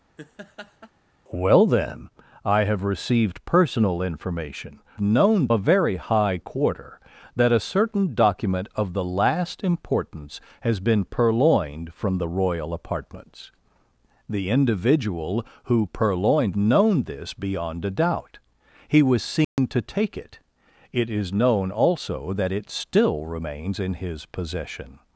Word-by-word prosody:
"Well, 90 Hz, +2 st, +6 dB
then; -, -, -1 dB, 0.4 s
I 105 Hz, +1 st, +3 dB
have 100 Hz, -2 st, -1 dB
received 105 Hz, 0 st, 0 dB
personal 115 Hz, -, +2 dB
information, 85 Hz, -4 st, -6 dB, 0.2 s
known 130 Hz, -, +4 dB
a 115 Hz, -, +4 dB
very 165 Hz, -, +3 dB
high 105 Hz, -1 st, 0 dB
quarter, 80 Hz, -, -4 dB, 0.4 s
that 120 Hz, 0 st, +4 dB
a 115 Hz, -, +5 dB
certain 200 Hz, -, 0 dB
document 95 Hz, -1 st, +1 dB
of 105 Hz, -4 st, -2 dB
the 95 Hz, 0 st, -2 dB
last 155 Hz, -, 0 dB
importance 80 Hz, -, -3 dB, 0.2 s
has 115 Hz, -4 st, 0 dB
been 105 Hz, 0 st, +2 dB
purloined 105 Hz, -, +1 dB
from 95 Hz, -3 st, -2 dB
the 85 Hz, -, -2 dB
royal 85 Hz, -2 st, -2 dB
apartments. 85 Hz, -, -10 dB, 0.8 s
The 100 Hz, -3 st, -3 dB
individual 110 Hz, -, +1 dB, 0.2 s
who 115 Hz, -3 st, +2 dB
purloined 105 Hz, -, +1 dB
known 135 Hz, -, +4 dB
this -, -, -9 dB
beyond 85 Hz, -3 st, -5 dB
a 100 Hz, -, -2 dB
doubt; 165 Hz, -, -2 dB, 0.5 s
he 150 Hz, 0 st, +6 dB
was 130 Hz, -4 st, +3 dB
seen 155 Hz, -4 st, 0 dB
to 125 Hz, -, -1 dB
take 210 Hz, 0 st, -3 dB
it. -, -, -13 dB, 0.5 s
It 120 Hz, -1 st, -1 dB
is 105 Hz, -3 st, -4 dB
known, 105 Hz, -4 st, +2 dB
also, 120 Hz, -, 0 dB
that 95 Hz, -2 st, -1 dB
it 100 Hz, +2 st, -5 dB
still 75 Hz, +1 st, +1 dB
remains 80 Hz, +3 st, -7 dB
in 95 Hz, -1 st, -3 dB
his 85 Hz, -3 st, -8 dB
possession." 90 Hz, -1 st, -8 dB
100 Hz, 125 wpm, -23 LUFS, 90-120 Hz, 0.8 s, Well